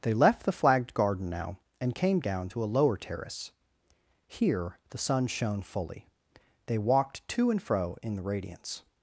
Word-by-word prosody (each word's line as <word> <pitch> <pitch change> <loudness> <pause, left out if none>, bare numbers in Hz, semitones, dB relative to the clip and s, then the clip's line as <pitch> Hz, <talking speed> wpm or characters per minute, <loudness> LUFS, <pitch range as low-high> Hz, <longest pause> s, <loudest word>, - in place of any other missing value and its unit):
They 115 -2 +1
left 205 - +6
the 195 - +3
flagged 130 -8 +4
garden 100 -4 +1
now, 85 +2 -6 0.2
and 125 -1 -1
came 185 +6 +3
down 95 - -3
to 115 +5 -4
a 105 0 -3
lower 135 -5 +5
terrace. - - -8 0.8
Here 85 0 -1
the - - -9
sun 130 -2 +1
shone 105 -3 -2
fully; 95 - -8 0.6
they 115 -2 0
walked 135 +5 +2
to 240 0 +2
and 210 -4 0
fro 90 - -1
in 110 -2 -5
the 95 - -6
radiance. 95 -2 -6
110 Hz, 175 wpm, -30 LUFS, 95-135 Hz, 0.8 s, left